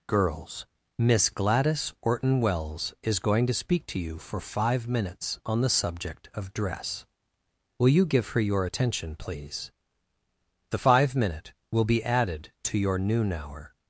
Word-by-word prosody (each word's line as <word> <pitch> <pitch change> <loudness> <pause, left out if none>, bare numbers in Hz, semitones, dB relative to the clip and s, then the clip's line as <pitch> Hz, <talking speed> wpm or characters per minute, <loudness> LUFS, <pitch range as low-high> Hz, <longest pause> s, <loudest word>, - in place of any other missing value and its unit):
"Girls, - - -1 0.3
Miss 115 -3 +5
Gladys 135 +10 +1
Orton 130 +3 +1
Wells 80 -8 -2
is 110 -4 0
going 105 +6 +2
to 125 - +1
speak 175 - -1
to - - -4
you 80 -2 -6
for - - -7
five 115 +3 -1
minutes 115 -7 -3
on 110 +2 0
the 130 - +2
subject 85 -5 -1
of 100 -2 -8
dress. 95 -6 -4 0.7
Will 125 - +5
you 180 +8 +6
give 130 - +1
her 115 - +1
your 100 -3 +1
attention, 90 -5 -2
please. 75 -2 -8 1.0
The - - -2
five 130 +1 +5
minute 100 - -2 0.2
will 115 0 +3
be 115 0 +2
added 120 -10 -1
to - - 0
your 95 -2 +1
noon 105 +1 0
hour." 75 -2 -11
110 Hz, 155 wpm, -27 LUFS, 90-120 Hz, 1.0 s, you